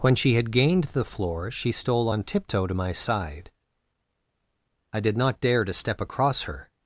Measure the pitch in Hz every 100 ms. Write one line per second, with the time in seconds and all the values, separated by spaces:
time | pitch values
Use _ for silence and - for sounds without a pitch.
0 | 127 127 139 117 117 120 143 185 143 139
1 | 113 - 90 82 95 - 120 - - 120
2 | 117 107 101 202 - 104 92 92 92 90
3 | - 107 80 76 - _ _ _ _ _
4 | _ _ _ _ _ _ _ _ _ 110
5 | 107 107 131 120 123 123 98 - - 104
6 | 101 - 139 127 - 71 - _